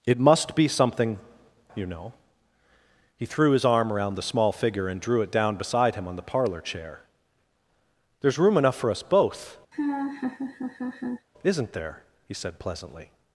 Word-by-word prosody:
"It 125 0 +3
must 150 +5 +6
be 155 -1 +5
something 120 -6 +1 0.6
you 100 - -5
know." 85 -3 -11 1.0
He 120 - -6
threw 150 +4 +3
his 130 -1 +3
arm 115 -2 +4
around 100 -1 -2
the 90 - -6
small 110 -1 +2
figure 100 -5 -2
and 95 0 -6
drew 115 +4 +1
it 105 - -5
down 110 -1 +1
beside 120 +4 +1
him 90 - -8
on 90 - -9
the 90 - -9
parlor 90 -7 -2
chair. - - -9 1.2
"There's 140 +2 +2
room 200 -1 +6
enough 130 -3 +4
for - - -1
us - - -3
both, - - +1 1.9
isn't 155 - 0
there?" 80 -2 -9 0.2
he - - -10
said - - -8
pleasantly. - - -11
115 Hz, 155 wpm, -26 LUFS, 100-135 Hz, 1.9 s, must